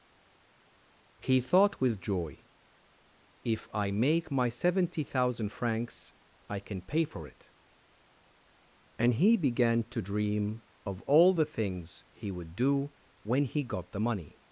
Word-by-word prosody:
He 130 -1 +3
thought 190 +7 +4
with 115 -6 +2
joy: 90 -8 -3 1.0
"If 110 -2 -2
I 100 -2 0
make 150 +9 +2
my 125 -3 +2
seventy 175 +5 +1
thousand 125 -6 0
francs, 115 +1 -3 0.3
I 100 -1 -3
can 100 -2 -7
pay 150 - 0
for 80 - -8
it" 65 - -22 1.5
and 120 +2 +4
he 210 - +6
began 120 - +2
to 120 +1 -4
dream 105 +2 -1 0.2
of 100 -1 -5
all 170 +6 +7
the 160 -4 +2
things 95 - -4
he 100 - -7
would 85 -3 -8
do 140 +5 +1 0.3
when 130 +7 +2
he 145 +3 -2
got 90 -7 -6
the 100 - -5
money. 105 -9 -2
120 Hz, 135 wpm, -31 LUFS, 100-140 Hz, 1.5 s, all